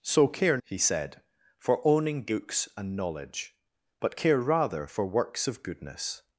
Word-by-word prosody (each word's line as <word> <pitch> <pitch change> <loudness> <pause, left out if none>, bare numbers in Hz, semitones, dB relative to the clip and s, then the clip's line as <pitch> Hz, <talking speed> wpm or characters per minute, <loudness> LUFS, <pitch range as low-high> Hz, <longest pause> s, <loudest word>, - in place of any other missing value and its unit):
"So 150 -2 +6
care," 175 -1 +2
he 95 - -9
said, - - +2 0.4
"for 125 - +1
owning 150 -2 +3
books 110 0 -1
and 95 -1 -7
knowledge, 85 -7 -6 0.4
but - - -2
care 155 -4 +4
rather 145 - +1
for 100 +8 -3
works 115 +6 -1
of - - -5
goodness." - - -7
120 Hz, 150 wpm, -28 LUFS, 95-150 Hz, 0.4 s, So